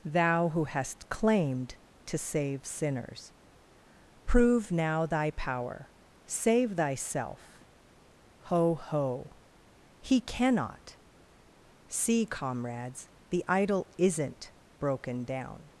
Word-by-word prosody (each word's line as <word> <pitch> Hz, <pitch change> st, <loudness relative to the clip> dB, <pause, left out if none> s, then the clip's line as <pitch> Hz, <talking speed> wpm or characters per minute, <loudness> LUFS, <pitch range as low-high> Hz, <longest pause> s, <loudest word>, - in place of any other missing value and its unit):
Thou 170 Hz, 0 st, +4 dB
who 165 Hz, 0 st, +1 dB
hast 135 Hz, -2 st, -5 dB
claimed 140 Hz, -, +2 dB, 0.3 s
to 160 Hz, -, -2 dB
save 140 Hz, -3 st, -3 dB
sinners, 140 Hz, -6 st, -5 dB, 0.9 s
prove 240 Hz, -4 st, +5 dB
now 160 Hz, -1 st, +2 dB
Thy 155 Hz, -2 st, 0 dB
power, 125 Hz, -4 st, -6 dB, 0.3 s
save 230 Hz, -2 st, +3 dB
Thyself! 140 Hz, -, -3 dB, 0.8 s
Ho, 170 Hz, -1 st, +3 dB
ho! 140 Hz, -4 st, -3 dB, 0.7 s
He 260 Hz, -1 st, +4 dB
cannot! 245 Hz, +2 st, 0 dB, 0.9 s
See, 230 Hz, -1 st, +3 dB
comrades, 125 Hz, -, -6 dB, 0.2 s
the 175 Hz, 0 st, -1 dB
idol 195 Hz, +1 st, +2 dB
isn't 170 Hz, -6 st, +1 dB, 0.3 s
broken 130 Hz, -3 st, -3 dB
down!" 130 Hz, 0 st, -8 dB
160 Hz, 90 wpm, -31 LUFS, 130-185 Hz, 0.9 s, prove